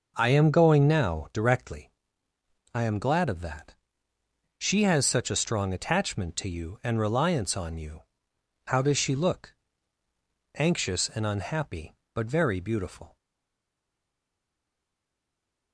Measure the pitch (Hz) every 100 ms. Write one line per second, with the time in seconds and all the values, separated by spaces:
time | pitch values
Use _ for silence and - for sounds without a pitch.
0 | _ - 117 143 156 156 165 147 143 156
1 | 104 80 76 110 113 127 - 78 - _
2 | _ _ _ _ _ _ _ 117 117 104
3 | 123 165 165 87 85 78 - _ _ _
4 | _ _ _ _ _ _ - 196 208 156
5 | 123 131 - 98 - 110 98 92 - 175
6 | 196 - 87 - 98 85 82 - 123 113
7 | 107 120 165 160 98 - 82 80 78 82
8 | _ _ _ _ _ _ - 131 135 139
9 | - 135 175 - - _ _ _ _ _
10 | _ _ _ _ _ - 160 170 - 90
11 | - 113 107 104 - 156 156 82 76 _
12 | _ - 117 156 151 92 90 113 90 -
13 | - _ _ _ _ _ _ _ _ _
14 | _ _ _ _ _ _ _ _ _ _
15 | _ _ _ _ _ _ _